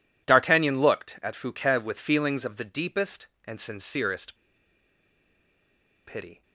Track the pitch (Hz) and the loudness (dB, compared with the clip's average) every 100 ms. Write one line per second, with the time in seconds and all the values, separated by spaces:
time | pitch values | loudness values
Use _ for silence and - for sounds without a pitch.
0 | _ _ - 131 - 160 151 131 143 104 | _ _ 6 6 8 4 4 4 4 4
1 | - - 107 - 127 - 139 127 110 101 | -4 -10 -10 -8 -10 -2 0 0 -2 -6
2 | - 151 147 139 120 104 110 131 170 202 | 0 0 2 -2 -6 -8 -8 -6 -4 -4
3 | 196 - - _ - 110 - 104 - 143 | -4 -8 -20 _ -14 -10 -10 -10 -6 -2
4 | 107 92 - _ _ _ _ _ _ _ | -2 -4 -10 _ _ _ _ _ _ _
5 | _ _ _ _ _ _ _ _ _ _ | _ _ _ _ _ _ _ _ _ _
6 | - 117 87 - _ | -12 -12 -12 -20 _